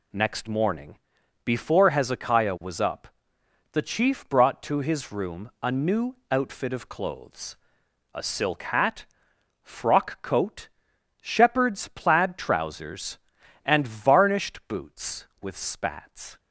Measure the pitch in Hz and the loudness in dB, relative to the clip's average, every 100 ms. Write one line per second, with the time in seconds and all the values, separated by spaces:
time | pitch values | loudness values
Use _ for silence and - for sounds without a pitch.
0 | _ 101 107 - - 110 110 80 73 - | _ -2 -2 -2 -4 0 2 0 -10 -20
1 | _ _ _ _ - 117 - 165 196 147 | _ _ _ _ -2 -2 2 4 6 4
2 | 123 127 - 117 107 92 92 85 101 78 | -2 -4 2 2 2 -4 -8 -2 -2 -2
3 | - _ _ _ _ _ _ 156 - - | -18 _ _ _ _ _ _ -6 -4 -2
4 | 254 269 - 131 127 - - 147 139 151 | 0 -2 0 4 4 2 -4 -2 -2 -4
5 | - 104 92 85 110 _ 123 131 151 214 | -4 -6 -6 -6 -12 _ -2 0 0 0
6 | 247 262 _ 135 135 - 127 123 - - | -2 -8 _ -2 -2 -6 -6 -6 -8 -6
7 | 95 65 62 - - - _ _ _ _ | -6 -6 -16 -16 -16 -16 _ _ _ _
8 | _ - - - 98 85 - 127 202 - | _ -10 -8 -4 -4 -4 -2 0 0 -4
9 | - _ _ _ _ _ - - 117 147 | -20 _ _ _ _ _ -20 -4 4 4
10 | - - - 127 196 - - _ _ _ | 2 -14 0 0 0 -6 -20 _ _ _
11 | _ _ - - 240 254 247 202 - - | _ _ -6 4 6 6 0 -2 -12 -2
12 | 180 165 185 175 - 90 80 76 78 95 | 2 4 2 -4 -2 0 -2 -8 -10 -10
13 | - - _ _ - _ - 151 131 110 | -12 -14 _ _ -20 _ 0 2 0 0
14 | 135 151 196 202 - - _ 101 73 - | 6 6 6 2 -4 -12 _ -8 -8 -14
15 | - - - _ 98 - - - 80 76 | -12 -12 -16 _ -12 -8 -10 -4 -6 -6
16 | - - - - _ | -20 -20 -20 -20 _